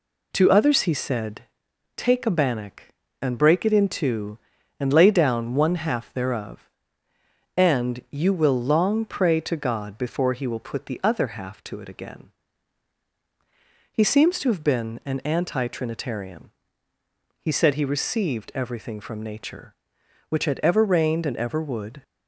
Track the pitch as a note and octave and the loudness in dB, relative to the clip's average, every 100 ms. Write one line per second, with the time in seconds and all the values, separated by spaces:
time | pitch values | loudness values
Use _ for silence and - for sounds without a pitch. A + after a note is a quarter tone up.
0 | _ _ _ - F#3 G3 C#4 C#4+ - D3+ | _ _ _ 2 6 6 6 2 0 -4
1 | - B2 A2 G#2+ - _ _ _ _ - | -2 -4 -4 -8 -20 _ _ _ _ -4
2 | - B3 A#3+ D#3+ C3+ A2+ G#2 - - _ | 0 2 2 2 0 -2 -8 -14 -20 _
3 | _ _ B2+ A#2+ D3+ F3 A3 G#3 G3+ - | _ _ -4 4 4 4 4 2 2 0
4 | C#3 A2+ G#2 G#2 _ _ _ _ C#3 D3 | -2 -2 -6 -10 _ _ _ _ 2 6
5 | F#3+ F#3 C#3+ A#2+ A#2 C3 D#3 F3 D#3 A#2+ | 6 6 2 2 -2 0 0 0 -2 -4
6 | - - B2+ A#2 G#2 A#2+ _ _ _ _ | -4 -4 -2 -4 -6 -14 _ _ _ _
7 | _ _ _ _ _ - F#3 C3 B2 A#2 | _ _ _ _ _ 2 2 4 0 -4
8 | _ C#3 F3+ F3+ D3+ B2+ B2 D#3 F#3 A3 | _ -2 0 2 2 2 2 2 2 0
9 | A3 - F3+ E3 - D#3 B2+ A2+ G#2 G#2+ | -4 0 2 2 -2 -4 -2 -4 -6 -6
10 | B2 - B2+ B2 C3 A#2 - C#3 - C3 | -6 0 -2 0 -4 -6 -6 -8 -8 -2
11 | G#3 A#3+ C3 A2+ F#2+ G2 - G#2 G2+ G2 | -2 0 -4 -4 -12 -12 -12 -12 -12 -12
12 | G2 - G2 _ _ _ _ _ _ _ | -14 -14 -20 _ _ _ _ _ _ _
13 | _ _ _ _ _ _ _ _ _ - | _ _ _ _ _ _ _ _ _ 0
14 | G#3+ C#4 D#4+ - C4 F#3 D3+ B2 A2+ A2+ | 2 6 4 4 -2 0 0 0 -2 -6
15 | - C3+ D3+ E3 F3+ C3+ A#2+ - A#2+ A2+ | -6 -4 -2 -2 -2 -4 -4 -4 -8 -6
16 | C3+ G#2+ F#2+ F#2 - _ _ _ _ _ | -6 -6 -8 -14 -20 _ _ _ _ _
17 | _ _ _ _ - - D#3 C3+ C#3 C#3+ | _ _ _ _ -6 2 2 2 -4 -4
18 | - A3+ F#3 A#2 - C#3 A#2+ A#2 - G#2+ | -4 -4 -2 -4 -6 -8 -6 -8 -8 -10
19 | - A2 A2 G#2+ - - A2+ _ _ _ | -10 -8 -8 -10 -12 -14 -18 _ _ _
20 | _ _ _ D#3+ - C3+ E3 G3 G#3+ F3 | _ _ _ -2 -2 2 2 2 2 2
21 | D#3 D#3+ D#3+ A#2 A#2 D#3 D3+ A#2 G#2 C3+ | 2 0 -2 -4 -4 -4 -4 -6 -6 -12
22 | _ _ | _ _